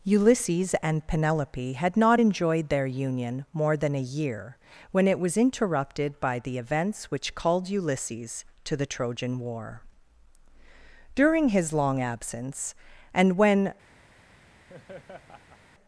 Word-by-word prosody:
Ulysses 200 -3 +4
and 155 -1 -1
Penelope 155 -6 -1
had 180 +7 -1
not 225 +2 +6
enjoyed 170 -8 +2
their 140 -3 +1
union 130 0 -4
more 155 -1 +1
than 145 -2 -1
a 130 -2 -5
year 130 -5 -6 0.4
when 190 0 +4
it 185 - +2
was 180 +1 -1
interrupted 150 - 0
by 125 -2 -1
the 125 +2 -7
events 155 - -3
which 145 - -4
called 180 +2 0
Ulysses 130 - -4 0.2
to 155 - -4
the 140 -1 -3
Trojan 125 0 -5
war. 115 -2 -10 1.3
During 305 +1 +5
his 180 -7 +1
long 140 -3 +1
absence, 120 +2 -6 0.4
and 185 0 +4
when 200 -4 +5
155 Hz, 120 wpm, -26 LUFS, 130-185 Hz, 1.3 s, not